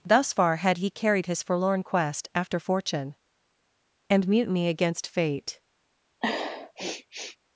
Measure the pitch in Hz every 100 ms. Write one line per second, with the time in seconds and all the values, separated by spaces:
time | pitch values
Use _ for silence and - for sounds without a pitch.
0 | - 226 277 - 175 160 185 175 196 -
1 | 220 202 180 170 - 180 185 190 - 180
2 | 151 147 - 175 180 170 - 185 - 156
3 | 135 - _ _ _ _ _ _ _ _
4 | _ 196 185 220 233 180 170 160 175 165
5 | - - 165 139 - - _ _ _ _
6 | _ _ - - - - - - - -
7 | _ - - - _